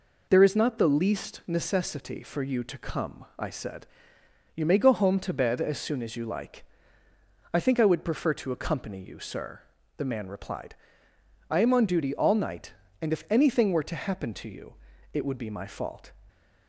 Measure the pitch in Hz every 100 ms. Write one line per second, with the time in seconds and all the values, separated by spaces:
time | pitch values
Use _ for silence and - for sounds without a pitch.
0 | _ _ _ 190 196 208 240 - 160 143
1 | 190 208 - - - 170 - 190 175 139
2 | - - - 147 139 127 120 127 - 147
3 | 90 - - - 101 - - 85 - _
4 | - _ _ _ _ - 156 196 262 240
5 | 196 190 - 139 123 127 151 143 - 139
6 | 117 120 113 78 - - - _ _ _
7 | _ _ _ _ _ 175 254 247 208 165
8 | - 151 165 147 135 123 - 143 - 95
9 | 95 - - 107 62 - _ _ _ -
10 | 135 113 95 98 - 80 - - _ _
11 | _ _ _ _ _ 160 240 247 202 175
12 | 135 139 151 220 120 87 - - _ _
13 | 156 - - 233 294 - 214 170 - 151
14 | - 185 127 - 110 - - - - -
15 | - 151 139 127 110 101 98 - 110 -
16 | - - - _ _ _